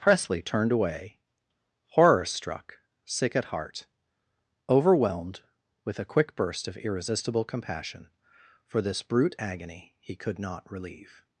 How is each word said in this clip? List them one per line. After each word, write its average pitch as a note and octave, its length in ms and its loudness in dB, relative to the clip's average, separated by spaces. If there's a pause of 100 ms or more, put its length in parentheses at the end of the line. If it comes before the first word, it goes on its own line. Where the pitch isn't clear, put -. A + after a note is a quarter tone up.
Presley C#3 400 2
turned A2 300 0
away, F#2+ 480 -2 (680)
horror C#3+ 360 6
struck, - 540 -10 (260)
sick - 300 -2
at B2+ 100 0
heart, - 400 -8 (800)
overwhelmed A#2+ 760 4 (440)
with G#2 140 -4
a G2 60 -6
quick - 300 0
burst F2+ 320 -4
of F#2+ 100 -10
irresistible A2 680 -2
compassion E2+ 680 -8 (560)
for A2+ 160 0
this F#2+ 220 -4
brute B2+ 340 2
agony F2 640 -10
he - 160 -10
could G2 240 -6
not F#2 320 -8
relieve. F#2 520 -14 (160)